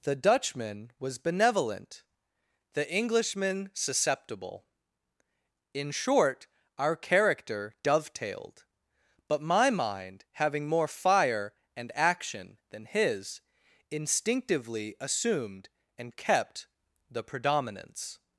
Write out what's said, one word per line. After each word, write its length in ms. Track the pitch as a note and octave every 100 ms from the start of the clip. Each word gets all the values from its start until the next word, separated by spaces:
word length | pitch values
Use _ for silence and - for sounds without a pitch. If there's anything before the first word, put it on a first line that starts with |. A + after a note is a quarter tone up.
The 120 | -
Dutchman 720 | C#3 F#3 C4 - C3 A2 G#2 A#2 _
was 220 | C3+ A#2+
benevolent, 840 | E3+ F3+ A3+ G3+ A#2+ G2 - - _ _ _ _ _ _ _
the 180 | - D3
Englishman 760 | F3+ A#3+ A#3 F3+ G3 F#3+ F#3+ G3
susceptible; 920 | - - C3 D#3 C#3 - G#2 F#2 G2+ _ _ _ _ _ _ _ _ _ _ _
in 160 | C#3 C#3+
short 560 | D3 - C4+ D3 B2+ - _ _ -
our 160 | D3
character 800 | D#3+ - F3+ G#3 D3 - G#2+ G#2 _
dovetailed, 840 | C3+ D#3 D3 - G#2+ - - - _ _ _ _ _ _ _
but 140 | D3
my 280 | D#3 F#3 C4
mind 540 | G3+ A2 G2 F#2 F#2+ _
having 360 | - D3+ D3 D3
more 180 | E3 D#3
fire 640 | - F#3 G3 C#3+ A2 G#2 _ _
and 160 | - A#2+
action 640 | C3+ E3 F3 - G#2 F#2 G#2 _
than 140 | A2
his, 560 | G#2+ G#3 G3 G#2 G2 - _ _ _ _ _
instinctively 1040 | D3+ D3+ - G#3+ B3+ - D#3 A2+ A2+ G#2+ -
assumed 680 | C3+ - A#3 F3+ A2 F#2+ - _ _ -
and 180 | A#2+
kept 520 | - - D#3+ - - - _ _ _ _
the 140 | A#2
predominance. 960 | - C3 C#3 D3 A#2+ G2+ - - - - _